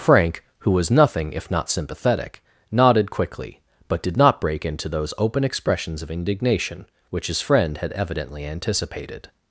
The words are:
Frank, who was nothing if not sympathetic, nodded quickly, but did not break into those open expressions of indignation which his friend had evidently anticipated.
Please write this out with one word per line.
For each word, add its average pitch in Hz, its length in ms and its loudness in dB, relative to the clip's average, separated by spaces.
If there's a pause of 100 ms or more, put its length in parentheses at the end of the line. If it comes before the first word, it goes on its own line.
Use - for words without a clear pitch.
Frank, 92 420 4 (180)
who 101 100 2
was 90 180 2
nothing 113 420 4
if - 200 -8
not 87 180 -2
sympathetic, - 720 -2 (300)
nodded 110 400 4
quickly, - 500 -6 (260)
but 87 140 -2
did 87 160 -2
not 139 240 6
break 78 240 -2
into 78 240 -6
those 78 300 -4
open 113 240 0
expressions 85 580 -2
of 78 80 -10
indignation 92 800 -2 (240)
which 90 160 -4
his 82 120 -4
friend 90 380 2
had - 140 -6
evidently 73 520 -6
anticipated. - 840 -6 (220)